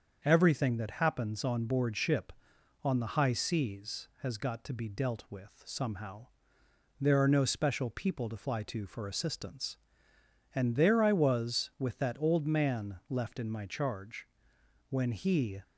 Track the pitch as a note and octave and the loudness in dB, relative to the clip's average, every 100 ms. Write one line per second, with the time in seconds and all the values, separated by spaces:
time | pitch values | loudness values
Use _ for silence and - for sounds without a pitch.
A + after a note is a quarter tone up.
0 | _ _ D3 E3 F3 C#3+ C3 A#2 A2 - | _ _ 4 6 6 4 0 0 -4 0
1 | D#3+ - A2 G#2+ C3+ A#2+ A2+ C3 B2 G#2+ | 0 0 -4 -2 -2 -2 0 0 0 -2
2 | - C3+ - - _ _ _ _ C#3+ B2+ | 0 0 -2 -20 _ _ _ _ 0 0
3 | A2+ - C3+ A#2+ - E3+ A#2+ G2 G#2 - | 0 2 2 0 0 0 0 -4 -10 -12
4 | - _ C3 G#2+ C3+ A2+ - A#2 A2+ G2+ | -14 _ -6 -4 -4 -6 -8 -6 -6 -2
5 | C3 A2+ - G2 G2 _ - - B2+ G2 | -2 -4 -8 -14 -14 _ -14 -4 -4 -4
6 | G#2 G2+ B2 _ _ _ _ _ _ _ | -8 -12 -18 _ _ _ _ _ _ _
7 | C#3 C#3 C#3 C#3+ C3+ - D3 - A#2+ - | 2 4 6 4 2 0 -2 0 -6 -2
8 | G3 - A#2 A2 - A2+ G#2 A2+ G2 - | -4 -4 -6 -6 -4 -4 -4 -6 -6 -6
9 | G2+ - D#3+ - - C3 - - _ _ | -6 -4 -4 -6 -10 -10 -10 -12 _ _
10 | _ _ _ _ _ C3+ B2 A#2+ F3 A3+ | _ _ _ _ _ -2 0 4 4 6
11 | G#3+ G3+ C#3 A#2+ A#2 A#2+ - _ B2+ - | 4 4 4 2 0 -4 -6 _ -6 -2
12 | C3 A#2+ D#3 E3+ D3 D#3 D3 A#2+ G2+ F#2 | -4 0 2 2 2 2 2 0 -4 -8
13 | _ B2+ A2+ - A2 A2 G2+ - C#3+ G2 | _ -4 -2 -4 -4 -4 -6 -4 -4 -4
14 | G2 - - _ _ _ _ _ _ C3 | -10 -16 -18 _ _ _ _ _ _ -2
15 | B2 A2 F#3+ F3+ A2+ F#2+ - | -2 0 2 2 0 -4 -12